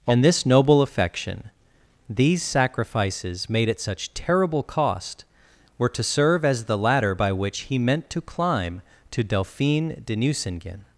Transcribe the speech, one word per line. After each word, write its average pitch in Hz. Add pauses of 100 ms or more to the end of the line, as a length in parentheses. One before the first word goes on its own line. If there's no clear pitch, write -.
And 123
this 170
noble 135
affection, - (640)
these 147
sacrifices 101
made 113
at 113
such -
terrible 170
cost, - (520)
were 123
to -
serve 156
as 131
the 107
ladder 110
by 98
which 98
he -
meant 127
to 170
climb 98 (300)
to 123
Delphine 139
de 113
Nucingen. 95 (160)